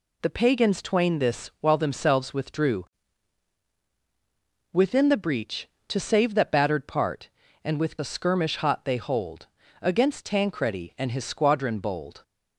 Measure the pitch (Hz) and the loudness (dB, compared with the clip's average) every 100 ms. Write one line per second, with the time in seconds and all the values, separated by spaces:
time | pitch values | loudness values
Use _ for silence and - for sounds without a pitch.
0 | _ _ 247 - 240 254 226 185 - 185 | _ _ -8 0 2 4 2 0 0 0
1 | 175 165 123 - - _ 156 156 151 131 | 2 2 0 -2 -12 _ 2 2 0 0
2 | 156 135 131 139 - - 151 101 87 _ | 2 2 0 -8 -8 -2 0 0 -6 _
3 | _ _ _ _ _ _ _ _ _ _ | _ _ _ _ _ _ _ _ _ _
4 | _ _ _ _ _ _ _ 170 185 254 | _ _ _ _ _ _ _ 2 2 4
5 | 277 262 170 127 107 - - _ _ 202 | 2 2 0 -2 -4 -12 -14 _ _ -6
6 | - 214 233 208 - 147 143 151 - 156 | 2 2 4 2 2 2 2 0 -2 -2
7 | 101 73 - _ _ _ - 147 160 - | -2 -2 -14 _ _ _ -6 -2 -2 -4
8 | 143 - 180 185 160 - 151 131 - 127 | -8 -2 0 0 0 0 0 0 -2 -4
9 | - 127 87 78 - _ _ _ - 175 | -2 -2 -4 -12 -20 _ _ _ -2 2
10 | 277 - - 202 202 - 123 98 85 - | 0 -2 -4 -2 -2 -2 -4 -4 -10 -6
11 | 131 127 - - 147 147 131 110 104 90 | -4 -4 -8 0 2 2 -2 -4 -4 -6
12 | 71 - _ _ _ | -10 -18 _ _ _